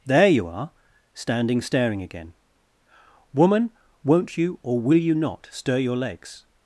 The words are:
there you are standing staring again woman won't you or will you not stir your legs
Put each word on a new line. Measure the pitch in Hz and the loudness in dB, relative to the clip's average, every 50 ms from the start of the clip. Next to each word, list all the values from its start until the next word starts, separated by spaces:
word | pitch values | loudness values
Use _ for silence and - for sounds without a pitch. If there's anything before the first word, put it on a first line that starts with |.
| _ | _
there | 135 135 156 196 | 2 4 4 6
you | 202 165 117 90 | 6 4 2 0
are | 85 85 95 135 170 _ _ _ _ _ _ _ _ _ | -6 -10 -10 -12 -12 _ _ _ _ _ _ _ _ _
standing | - - - 117 120 120 117 123 120 | -10 -6 -4 -2 -2 0 0 0 -2
staring | 117 - - 131 123 117 104 98 | -2 -2 0 0 0 0 -2 -4
again | 92 85 - 85 82 82 - _ _ _ _ _ _ _ _ _ _ _ _ - _ _ _ _ _ _ - | -8 -10 -12 -16 -16 -16 -20 _ _ _ _ _ _ _ _ _ _ _ _ -20 _ _ _ _ _ _ 2
woman | 135 165 185 202 214 233 226 _ _ _ _ _ _ - | 4 4 4 4 2 0 -4 _ _ _ _ _ _ 2
won't | 135 156 175 185 - - | 2 2 2 2 -2 -4
you | 165 165 180 175 - - | -4 -4 -4 -4 -10 -6
or | 123 123 120 | -4 -4 -2
will | 113 127 160 | 2 2 2
you | 170 165 165 160 | 4 4 2 0
not | 156 160 123 90 _ - - | 0 -2 -4 -6 _ -18 -18
stir | - - - 135 127 | -18 -8 -4 -2 -2
your | 131 135 123 123 | 0 0 -2 -2
legs | 123 131 117 87 - - - - - _ _ _ _ _ | -4 -6 -8 -10 -12 -18 -20 -20 -20 _ _ _ _ _